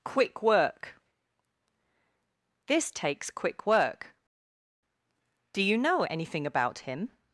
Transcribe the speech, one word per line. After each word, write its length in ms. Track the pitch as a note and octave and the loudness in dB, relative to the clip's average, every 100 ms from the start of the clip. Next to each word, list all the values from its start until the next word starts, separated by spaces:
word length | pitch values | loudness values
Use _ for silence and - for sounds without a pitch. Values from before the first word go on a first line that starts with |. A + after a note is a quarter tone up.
"Quick 380 | - C4 B3+ - | -4 0 0 2
work!" 600 | A3 G#3 D#3+ - - - _ _ _ _ _ _ _ _ _ _ _ _ _ _ _ _ - | 4 4 4 -2 -18 -18 _ _ _ _ _ _ _ _ _ _ _ _ _ _ _ _ 0
"This 240 | D#4 - | 0 0
takes 380 | - D3+ D3 - | -4 -4 -4 -10
quick 360 | - F3 - | -6 -6 -4
work." 500 | - G#3+ C#3 - - _ _ _ _ _ _ _ _ _ _ _ _ _ _ | 2 4 2 -2 -18 _ _ _ _ _ _ _ _ _ _ _ _ _ _
"Do 80 | - | -2
you 160 | G3 A3+ | 0 2
know 260 | D4 F4+ | 2 0
anything 440 | F#3 D#3+ D#3+ E3 D3 | 0 -4 -6 -4 -2
about 340 | C#3+ B2 - | 0 -2 -4
him?" 300 | - C3 A#3 _ _ | -10 -8 -8 _ _